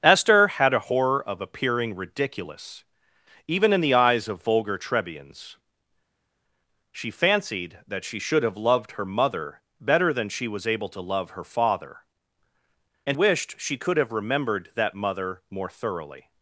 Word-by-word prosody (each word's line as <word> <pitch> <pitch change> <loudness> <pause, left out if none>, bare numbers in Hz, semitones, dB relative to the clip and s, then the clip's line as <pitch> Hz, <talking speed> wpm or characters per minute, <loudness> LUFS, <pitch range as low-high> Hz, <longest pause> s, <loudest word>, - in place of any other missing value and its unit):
Esther 205 +1 +9
had 135 -8 +3
a - - +4
horror 130 +2 +1
of - - -8
appearing 120 -4 -2
ridiculous 95 +10 -7 0.6
even 200 +6 +4
in 190 - +3
the 145 -5 +3
eyes 120 -3 +5
of 100 -4 -7
vulgar 110 -3 0
Trebians. 75 -5 -6 1.3
She 110 - -7
fancied 140 - +1
that - - -7
she - - -7
should 155 0 +1
have 115 -2 -2
loved 120 +3 +1
her 100 - -6
mother 95 - -2 0.2
better 170 -1 +3
than 115 -7 -3
she 120 +2 -4
was 105 -4 -8
able 110 -2 -1
to 95 +1 -12
love 95 -1 -4
her - - -11
father; - - -2 1.1
and 140 +1 -1
wished 175 +5 +1
she 140 - -3
could 180 +6 -2
have 135 -7 +1
remembered 110 - -2
that - - -1
mother 95 -2 -5
more 95 -1 -7
thoroughly. - - -8
115 Hz, 155 wpm, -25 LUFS, 100-140 Hz, 1.3 s, Esther